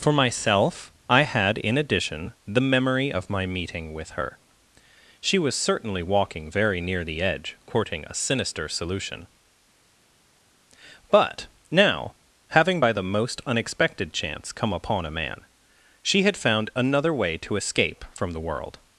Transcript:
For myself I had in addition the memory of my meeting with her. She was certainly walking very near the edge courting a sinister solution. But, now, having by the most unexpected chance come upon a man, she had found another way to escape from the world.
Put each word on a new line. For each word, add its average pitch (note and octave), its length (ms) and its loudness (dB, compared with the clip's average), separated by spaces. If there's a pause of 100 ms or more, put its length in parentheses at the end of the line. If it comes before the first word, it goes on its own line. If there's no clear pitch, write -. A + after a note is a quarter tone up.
For D3+ 120 4
myself B2 760 2 (200)
I B2+ 100 8
had A2 380 2
in A2+ 180 0
addition G2+ 560 -2 (140)
the B2 200 0
memory C3 460 0
of F#2 160 -4
my F#2+ 160 -2
meeting F2 480 -6
with D#2 180 -10
her. - 280 -6 (800)
She - 180 0
was D3 160 2
certainly G#2+ 480 -2
walking F2 480 0
very G2 320 0
near F2 220 -2
the D#2+ 180 -6
edge E2+ 340 -2 (120)
courting F#2+ 400 -4
a - 80 -16
sinister - 520 -4
solution. F2 600 -6 (1800)
But, - 380 4 (240)
now, D3+ 420 2 (360)
having E3+ 300 4
by A#2+ 140 6
the G#2 100 0
most G2+ 440 0
unexpected A#2 680 -2
chance - 400 -8
come G#2+ 220 -2
upon F2+ 320 -4
a D2+ 100 -8
man, D2+ 300 -6 (560)
she F#3+ 220 2
had G3+ 120 2
found A2 400 2
another C#3+ 380 2
way F2 240 0
to - 180 -4
escape - 480 0 (100)
from F2+ 180 -4
the D#2+ 140 -6
world. - 340 -6 (180)